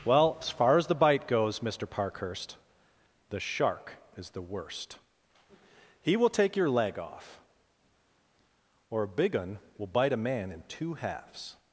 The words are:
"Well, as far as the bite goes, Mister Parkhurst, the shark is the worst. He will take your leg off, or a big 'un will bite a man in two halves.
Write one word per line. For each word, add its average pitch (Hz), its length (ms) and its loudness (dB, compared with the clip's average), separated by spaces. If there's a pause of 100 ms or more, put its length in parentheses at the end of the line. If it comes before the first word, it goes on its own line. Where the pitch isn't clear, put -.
"Well, 151 380 4
as - 80 -6
far 131 300 6
as 165 80 0
the 175 80 2
bite 143 320 4
goes, 110 340 2
Mister 110 240 -4
Parkhurst, - 720 -6 (720)
the 101 100 -6
shark - 580 -4 (200)
is 92 140 -14
the 95 100 -10
worst. - 560 -12 (1040)
He 170 140 2
will 233 160 4
take 196 240 2
your 180 160 2
leg 113 260 2
off, - 440 -14 (1500)
or 110 140 0
a 101 40 -4
big 156 260 -2
'un 98 240 -4 (200)
will 104 80 -8
bite 123 260 0
a 120 60 0
man 110 340 -4
in 82 120 -14
two 165 300 -8
halves. - 600 -10 (160)